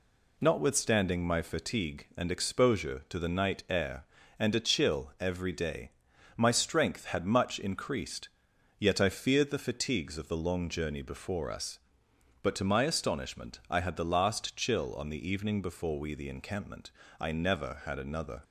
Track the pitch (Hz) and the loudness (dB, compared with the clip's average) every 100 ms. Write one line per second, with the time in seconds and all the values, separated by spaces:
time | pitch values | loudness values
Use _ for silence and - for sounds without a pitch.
0 | _ _ _ _ 147 160 147 - - 110 | _ _ _ _ 4 6 2 2 4 4
1 | 90 87 87 85 - 82 - 120 80 71 | 6 2 2 2 0 -6 -2 -2 -2 -6
2 | - - 87 90 - - 127 101 78 65 | -14 -6 -2 -2 -2 4 6 6 -2 -6
3 | - 90 85 90 98 87 - 87 69 67 | -6 -4 -2 0 0 -2 -2 -2 0 -6
4 | - - - - 110 110 - - 135 73 | -14 -20 -20 0 2 2 2 4 4 2
5 | 65 - 92 90 92 80 82 67 60 _ | -4 -4 -4 -2 -4 -2 -4 -4 -12 _
6 | _ _ - - 117 117 - 165 117 - | _ _ -16 2 4 4 2 2 2 -2
7 | - 90 87 123 - - 98 92 - 131 | -6 -4 2 2 2 -2 -4 -4 -4 -4
8 | 73 - - _ _ _ _ _ 117 110 | -4 -10 -12 _ _ _ _ _ 4 6
9 | 98 - 127 139 147 143 - 117 - 117 | 2 2 2 4 4 0 -4 -4 -2 -2
10 | 76 80 76 82 82 90 87 85 78 73 | -2 -10 -4 -2 0 0 -2 -2 -2 -4
11 | 69 71 - 90 67 50 - - _ _ | -8 -10 -4 -4 -4 -6 -8 -10 _ _
12 | _ _ _ _ 101 - 98 104 147 - | _ _ _ _ 0 2 2 4 2 0
13 | - 78 65 - 60 - - 87 90 82 | 0 -2 -4 -10 -14 -16 -2 0 0 -2
14 | 85 87 98 107 - - - 104 65 58 | 0 4 2 0 -8 -4 0 0 0 -6
15 | 76 78 80 98 107 104 90 - 85 73 | -6 -6 -4 -2 0 -2 -2 -4 -4 -2
16 | 76 71 69 65 - 101 - - - _ | -4 -6 -8 -10 -8 -8 -8 -14 -16 _
17 | - - 80 80 87 90 67 67 - 67 | -20 -6 -4 0 2 0 -2 -8 -8 -8
18 | 67 78 76 58 - | -6 -6 -6 -10 -12